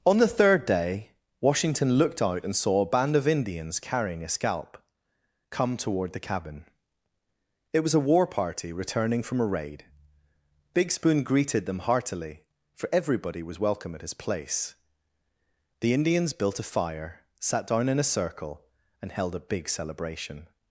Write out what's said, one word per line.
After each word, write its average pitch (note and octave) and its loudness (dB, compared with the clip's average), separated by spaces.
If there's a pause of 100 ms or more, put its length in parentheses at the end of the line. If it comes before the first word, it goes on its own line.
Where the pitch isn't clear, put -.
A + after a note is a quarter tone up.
On G3 6
the A3+ 6
third G3 4
day, F#2 0 (300)
Washington C#3 2
looked D#3 2
out F2+ 0
and G2 -4
saw G2 4
a G2 0
band C3+ 2
of C#3 4
Indians F#2+ -2
carrying F#2 -4
a D#2+ -8
scalp, - -4 (720)
come B2 0
toward F#2 -4
the - -10
cabin. D#2+ -6 (1040)
It D#3+ 4
was D#3 0
a D#3+ 6
war D#3 6
party E2+ -4
returning A2+ 0
from B2+ -4
a A#2 2
raid. D2+ -4 (880)
Big F3+ 2
Spoon D#3 2
greeted C3 2
them F#2 -4
heartily, F2 -2 (280)
for - -6
everybody A2+ 0
was E2 -10
welcome G2+ -2
at D#2 -12
his E2 -8
place. - -6 (1080)
The A#2 2
Indians E3 0
built G2+ -2
a A2 -6
fire, E2 -4 (180)
sat G#2+ -2
down A#2 2
in C3+ 2
a C#3+ 0
circle, D#2+ -4 (380)
and G2 -8
held F#2 -4
a D2+ -10
big F2+ -4
celebration. D#2+ -8 (180)